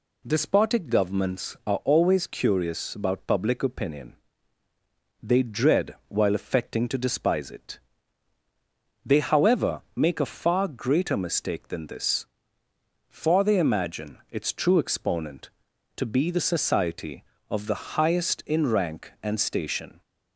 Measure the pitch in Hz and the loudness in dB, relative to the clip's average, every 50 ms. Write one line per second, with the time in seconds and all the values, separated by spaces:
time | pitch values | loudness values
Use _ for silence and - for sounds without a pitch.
0 | _ _ _ _ _ 120 151 156 - - - 202 214 214 240 226 170 131 113 104 | _ _ _ _ _ -2 -2 -2 0 2 2 2 4 4 0 -2 0 2 2 2
1 | 95 87 98 98 95 92 95 92 - - - - _ 107 101 - _ 131 147 160 | 2 2 0 0 0 0 -2 -6 -8 -12 -12 -8 _ -2 -2 0 _ 4 4 4
2 | 170 180 190 190 - - - - - 117 98 92 87 82 82 - - - - 107 | 6 4 2 2 0 -6 -6 0 2 2 2 2 0 -2 -4 -6 -8 -10 -8 -4
3 | 101 95 95 - - - - 90 95 113 123 - - 131 - - 113 85 76 71 | -2 -2 -2 -4 -2 -2 0 0 2 -2 0 0 -2 -4 -2 -4 -6 -6 -6 -8
4 | 64 57 - _ _ _ _ _ _ _ _ _ _ _ _ _ _ _ _ _ | -12 -14 -18 _ _ _ _ _ _ _ _ _ _ _ _ _ _ _ _ _
5 | _ _ _ _ - 107 123 131 127 117 104 107 123 151 135 95 78 69 - _ | _ _ _ _ 0 2 2 2 2 0 -2 2 4 4 4 4 0 -4 -10 _
6 | _ _ - 104 107 101 101 101 - - - 123 - _ - 113 117 117 - 123 | _ _ 0 2 2 2 2 0 -2 0 0 0 0 _ -2 -2 0 0 -2 -2
7 | 120 127 - - - 101 85 78 71 - 60 - _ - - - _ _ _ _ | -2 -4 -4 0 0 0 0 0 -2 -8 -14 -16 _ -16 -18 -18 _ _ _ _
8 | _ _ _ _ _ _ _ _ _ _ _ _ _ _ _ _ _ _ _ _ | _ _ _ _ _ _ _ _ _ _ _ _ _ _ _ _ _ _ _ _
9 | _ 113 139 151 143 - 156 147 156 214 247 185 113 90 78 76 _ _ _ 123 | _ 2 2 2 4 4 2 4 4 4 4 2 0 -2 -2 -4 _ _ _ 0
10 | 139 170 175 - 147 - - - - 170 175 190 196 180 135 113 - 123 143 170 | 0 0 2 0 -4 -4 -4 -2 0 0 2 2 0 -4 -6 -6 -2 0 0 0
11 | 185 - 147 104 90 82 - - - 95 85 80 _ _ 90 82 78 73 - 64 | 2 0 -2 -2 -2 -2 -4 -4 -4 -4 -6 -6 _ _ -8 -6 -6 -8 -8 -6
12 | - - - - - _ _ _ _ _ _ _ _ _ _ _ _ _ _ _ | -4 -4 -4 -4 -8 _ _ _ _ _ _ _ _ _ _ _ _ _ _ _
13 | _ _ _ - - 160 175 190 196 202 214 190 160 135 110 98 90 85 - - | _ _ _ -4 0 2 2 4 4 2 2 2 4 2 2 2 0 -2 -4 -10
14 | 78 73 67 - _ _ - 110 - - - - - 180 190 170 127 - - - | -12 -12 -14 -18 _ _ -8 -6 -6 -6 -6 0 2 4 4 4 2 0 -6 -2
15 | _ 104 87 85 80 76 69 67 - - _ _ _ _ _ _ _ _ _ - | _ -2 0 0 -2 -6 -10 -12 -18 -20 _ _ _ _ _ _ _ _ _ -6
16 | 131 113 107 127 151 175 165 170 - - 175 160 - - 131 104 92 85 82 - | -4 0 2 0 0 2 -2 -2 0 0 -2 -2 0 2 2 2 2 0 -2 -4
17 | - 78 73 - _ _ _ _ _ _ 107 104 104 107 104 - - - - - | -8 -10 -10 -10 _ _ _ _ _ _ -4 -4 -2 -2 -4 -4 -4 -4 0 0
18 | 156 165 175 180 165 - - - - - 151 165 156 127 110 101 90 80 80 80 | 2 2 2 0 -2 -4 -6 -6 -4 -2 0 0 2 2 2 2 0 0 -6 -10
19 | - - - _ - 104 107 110 - - - 98 80 76 - - 82 - - 90 | -14 -20 -18 _ -4 -4 -2 -2 -4 -2 -2 -4 -2 -2 -6 -6 -8 -10 -18 -20
20 | _ _ _ _ _ _ _ | _ _ _ _ _ _ _